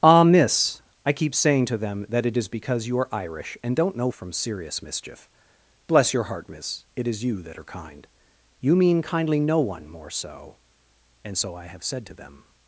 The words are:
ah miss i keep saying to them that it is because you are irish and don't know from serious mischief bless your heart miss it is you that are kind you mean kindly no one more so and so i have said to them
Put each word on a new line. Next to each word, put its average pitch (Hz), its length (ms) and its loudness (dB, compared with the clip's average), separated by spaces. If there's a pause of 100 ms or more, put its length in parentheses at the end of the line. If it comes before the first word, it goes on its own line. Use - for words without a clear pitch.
ah 165 200 10
miss 170 580 4 (240)
i 143 80 2
keep 147 220 -2
saying 135 320 4
to 120 100 -2
them 101 320 -4
that 117 160 0
it 120 100 0
is 117 120 0
because 117 400 -4
you 123 100 -2
are 127 160 -2
irish 82 500 -8
and 120 120 -2
don't 170 200 2
know 123 180 -2
from 92 180 -12
serious 90 500 -6
mischief - 480 -12 (580)
bless 147 260 4
your 117 120 -2
heart 92 240 -10
miss - 360 -14 (100)
it 120 120 -4
is 110 160 -4
you 113 200 -4
that 80 160 -14
are 78 60 -16
kind 73 420 -16 (540)
you 139 140 2
mean 175 280 4
kindly 156 360 0
no 151 200 2
one 85 300 -4
more 78 220 -16
so 71 460 -12 (680)
and 101 120 -8
so 90 180 -6
i 87 120 -16
have 87 160 -16
said 123 240 -8
to - 60 -18
them 71 320 -20 (220)